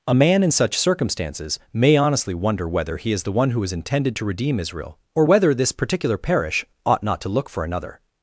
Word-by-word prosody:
A 125 - +3
man 175 +9 +5
in 160 - +3
such 145 - +2
circumstances 90 - -1
may 135 +7 +5
honestly 140 -9 +1
wonder 95 -1 -2
whether 80 -1 -3
he 115 - -3
is 100 -4 -2
the 100 - -5
one 125 +4 +1
who 115 -2 -1
is 95 -1 -4
intended 130 +9 -2
to 110 - -4
redeem 120 +6 -2
Israel 85 -1 -9 0.2
or 160 0 +4
whether 175 -2 +5
this 130 -1 +1
particular - - -2
parish - - -1 0.2
ought - - +2
not - - -2
to - - -6
look - - -2
for - - -6
another. 90 +2 -8
115 Hz, 220 wpm, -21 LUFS, 90-145 Hz, 0.2 s, man